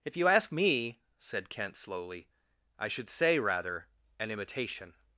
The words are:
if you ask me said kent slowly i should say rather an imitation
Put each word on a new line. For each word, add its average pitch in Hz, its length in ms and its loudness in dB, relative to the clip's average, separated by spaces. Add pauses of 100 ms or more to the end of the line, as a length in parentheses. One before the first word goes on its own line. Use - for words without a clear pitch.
if 156 140 -6
you 175 100 6
ask 208 240 6
me 143 500 2 (160)
said 95 320 -6
kent 101 280 -6
slowly 90 540 -8 (500)
i 107 80 -4
should 113 220 -6
say 165 300 2
rather 90 500 -2 (300)
an 110 120 -4
imitation 104 640 -6 (220)